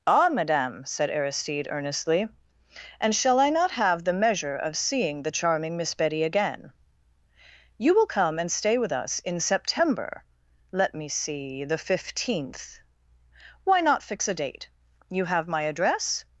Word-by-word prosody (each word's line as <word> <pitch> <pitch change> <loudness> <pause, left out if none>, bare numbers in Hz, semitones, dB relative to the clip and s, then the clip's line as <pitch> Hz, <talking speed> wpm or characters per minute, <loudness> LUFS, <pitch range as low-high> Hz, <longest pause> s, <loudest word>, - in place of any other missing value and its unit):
"Ah, 360 - +7
madame," 150 - 0
said 145 +2 -2
Aristide 145 0 -2
earnestly. 150 +6 -1 0.7
"And 220 -1 +2
shall 255 +3 +4
I 280 +2 +5
not 340 +4 +3
have 180 - +1
the 180 0 +1
measure 185 -8 +1
of 155 +2 -4
seeing 200 - 0
the 155 - -3
charming 160 +1 0
Miss 170 -1 -2
Betty 155 0 0
again?" 200 +6 -1 1.0
"You 290 +11 +4
will 440 +1 +5
come 160 - 0
and 170 0 -2
stay 220 +3 +2
with 225 -4 -1
us - - -2
in 175 -1 -5
September. 240 - 0 0.5
Let 190 -2 0
me 155 -1 -8
see? 140 -1 -4
The 160 +3 -1
fifteenth. 180 - -4 0.8
Why 380 -1 +5
not 290 -5 +4
fix 210 0 -3
a 200 - 0
date? 150 - -7 0.4
You 185 0 -1
have 175 -2 0
my 160 -3 -1
address? 165 - 0
170 Hz, 155 wpm, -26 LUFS, 155-220 Hz, 1.0 s, Ah